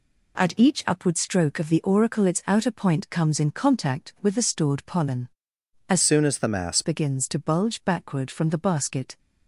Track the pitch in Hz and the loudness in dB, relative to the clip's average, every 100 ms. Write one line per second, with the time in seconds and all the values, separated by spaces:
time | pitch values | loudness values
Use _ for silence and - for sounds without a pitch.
0 | _ _ _ - 185 - 262 - - 180 | _ _ _ -2 0 4 4 4 -4 -2
1 | 185 170 - 185 151 - 156 165 - 196 | -2 -2 -2 0 0 0 0 0 2 2
2 | 226 - 190 175 - 208 233 - 185 165 | 2 2 0 0 0 0 0 -2 0 0
3 | - 175 156 151 151 - 277 254 143 127 | -2 0 0 2 -2 0 0 2 0 -4
4 | - _ 202 202 226 - 151 139 - 180 | -8 _ -2 0 -2 0 0 0 -2 -2
5 | 143 127 123 _ _ _ _ _ - 160 | -2 -4 -8 _ _ _ _ _ -2 0
6 | - 151 147 - 113 101 87 - - 160 | 4 4 2 0 -2 -2 -2 -2 -2 -2
7 | 151 135 - 156 151 160 220 - - 175 | -2 -2 -4 -4 -2 0 -2 -2 -4 -4
8 | - 139 131 - 160 165 196 160 - 135 | -4 -6 -6 -2 -2 0 0 -2 -2 -6
9 | 127 - _ _ | -8 -16 _ _